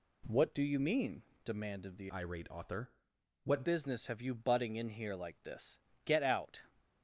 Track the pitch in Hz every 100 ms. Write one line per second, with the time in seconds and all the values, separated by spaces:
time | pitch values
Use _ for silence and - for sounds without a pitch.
0 | _ _ - 110 160 - 143 143 143 254
1 | 135 76 - _ - 104 104 101 95 92
2 | 95 95 87 85 85 85 - 95 123 _
3 | _ _ _ _ 131 143 131 170 143 120
4 | - 110 123 117 120 123 117 110 117 107
5 | 107 95 87 - - - - - _ _
6 | - 156 139 110 82 - - _ _ _